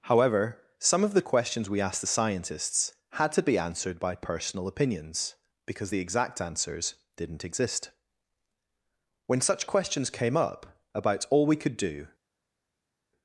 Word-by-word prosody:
However, 120 -2 +3 0.2
some 175 +3 +5
of 210 -1 +2
the 185 - +6
questions 120 - 0
we 100 0 0
asked 95 -1 -1
the 95 - -4
scientists 95 -8 +1 0.2
had - - +2
to - - +3
be - - +3
answered 85 +1 -3
by 90 0 -2
personal 95 -1 -5
opinions 95 - -2 0.3
because 105 - -7
the 100 - -1
exact 90 -1 -1
answers - - -2 0.2
didn't 85 -2 -8
exist. - - -2 1.4
When 125 0 +2
such 195 +5 +3
questions 190 - +1
came 120 -2 0
up, - - -2 0.2
about - - 0
all 145 +2 +6
we 155 0 +4
could 150 -6 -3
do 75 -5 -4
110 Hz, 145 wpm, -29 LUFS, 90-135 Hz, 1.4 s, the